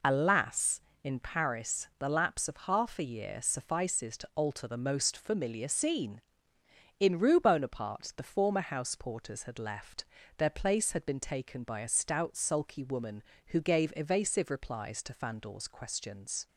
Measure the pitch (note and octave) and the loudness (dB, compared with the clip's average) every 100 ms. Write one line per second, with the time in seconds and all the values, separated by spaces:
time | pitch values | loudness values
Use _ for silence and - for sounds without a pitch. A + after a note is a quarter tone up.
0 | C#3+ C3+ E3+ G3 - - - - _ _ | 4 4 6 4 2 0 0 -2 _ _
1 | C#3 B2+ - E3 D3+ A2+ A2 - - _ | -4 -4 -2 0 0 -2 -4 -6 -6 _
2 | C#3 D#3 E3+ - - - - G3 A#3+ - | 0 2 2 0 -6 -6 0 2 2 -2
3 | C#3 A2+ G2+ G2 - - - E3 F#3 - | -4 -4 -6 -4 -2 -2 -2 0 0 -2
4 | A#2 - - - D3+ - A#2 A#2+ C3+ C#3+ | -4 -10 -6 0 0 0 -6 -2 0 2
5 | - - - G#3+ B2 A2+ C3 - D4+ D#4+ | 0 -2 -2 0 0 -2 -2 0 0 0
6 | A#2+ G#2 _ _ _ _ _ - - _ | -2 -6 _ _ _ _ _ -20 -20 _
7 | G3 F3 A#3 E4+ B3 D#3+ C3+ - G#2 G#2 | 4 6 6 8 8 6 2 -4 -6 -6
8 | - - - - G3+ G3 F3+ C3+ B2+ - | -10 -10 -4 2 2 2 -2 -4 -4 -6
9 | B2+ A2+ - G#2+ - A#2+ A2 G#2 - - | -6 -8 -10 -10 -10 -8 -6 -8 -10 -14
10 | - - - - D3+ - G3 G#3+ - E3+ | -14 -20 -20 0 0 2 2 4 2 0
11 | - C#3 - C3+ - B2+ A#2+ G#2+ A2+ - | -2 -4 -2 -4 -4 -8 -6 -6 0 0
12 | - D3+ E3+ - - D3+ D3 - C3 C3 | 2 0 0 -2 0 0 -2 -8 -4 -4
13 | A2+ G#2 - - - E3 D#3+ E3 D#3 - | -4 -8 -14 -20 -2 0 4 4 4 -2
14 | D3+ F#3+ G#3 - D#3+ C#3 - A#2 G#2+ G#2+ | 0 2 2 0 0 -4 -4 -6 -6 -8
15 | - - A#2+ A2 G#2+ G2 - - B2 - | -10 -6 -6 -4 -8 -10 -12 -12 -8 -6
16 | - G2 G2 - - | -8 -12 -8 -8 -8